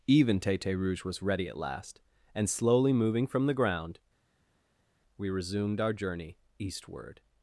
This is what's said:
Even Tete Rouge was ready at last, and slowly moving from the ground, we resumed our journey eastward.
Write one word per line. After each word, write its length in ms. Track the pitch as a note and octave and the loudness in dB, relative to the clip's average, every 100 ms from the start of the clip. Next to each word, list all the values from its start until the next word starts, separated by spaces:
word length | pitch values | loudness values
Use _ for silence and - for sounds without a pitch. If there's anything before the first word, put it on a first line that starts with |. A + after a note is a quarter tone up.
| - | 6
Even 320 | C#3+ B2 G2 | 6 6 2
Tete 380 | G2 F#2+ F#2+ F#2+ | 0 -2 -2 -2
Rouge 280 | F#2+ F2+ | -2 -2
was 160 | F#2 F2+ | -6 -4
ready 260 | F#2+ F#2+ E2+ | -2 -2 -4
at 100 | A#1 | -6
last, 440 | D2 C2+ - - _ _ _ | -6 -6 -12 -20 _ _ _
and 160 | G#2+ G#2 | -2 -2
slowly 440 | - A#2 B2 C3+ | 2 4 6 6
moving 340 | B2+ A2 A2+ C3 | 4 2 0 0
from 180 | B2+ | 0
the 80 | C#3 | 0
ground, 460 | C3+ A2+ E2+ E2 - _ _ _ _ _ _ _ _ _ _ _ - | 2 0 0 -6 -12 _ _ _ _ _ _ _ _ _ _ _ -8
we 120 | G2 | -4
resumed 520 | F#2+ F2 G2+ G#2 G#2 | -4 -4 -2 -2 -2
our 120 | A2 | -2
journey 440 | G#2 G2 F2 D#2+ - _ _ | -2 -6 -6 -10 -16 _ _
eastward. 640 | G2 - - C2+ - - _ _ | -8 -8 -14 -14 -14 -18 _ _